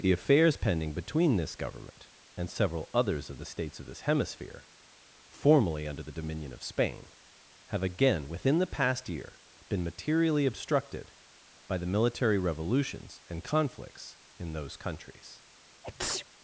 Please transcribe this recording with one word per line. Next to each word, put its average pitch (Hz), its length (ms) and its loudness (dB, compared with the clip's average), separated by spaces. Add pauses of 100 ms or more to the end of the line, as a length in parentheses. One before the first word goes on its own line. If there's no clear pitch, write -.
The 95 100 4
affairs 147 460 6
pending 80 360 0
between 139 420 2
this 85 200 0
Government - 540 -10 (260)
and 90 140 -4
several 82 420 0
others 101 380 0
of 67 80 -10
the 71 80 -8
States - 340 -6
of 69 60 -12
this - 160 -12
hemisphere - 680 -2 (600)
formerly 92 600 4
under 73 140 -6
the 73 160 -8
dominion 78 380 -4
of 58 100 -14
Spain 62 440 -2 (600)
have 92 160 -2
again 90 460 2
within 131 300 2
the 180 140 0
past 127 360 -2
year - 320 -8 (260)
been 92 160 0
materially 151 640 0
obstructed - 680 -2 (560)
by 92 100 0
the 87 160 -2
military 110 460 4
revolutions 90 920 -2
and 82 140 -6
conflicts - 720 -4 (220)
in 82 160 -6
those 73 240 -6
countries. - 680 -12 (1000)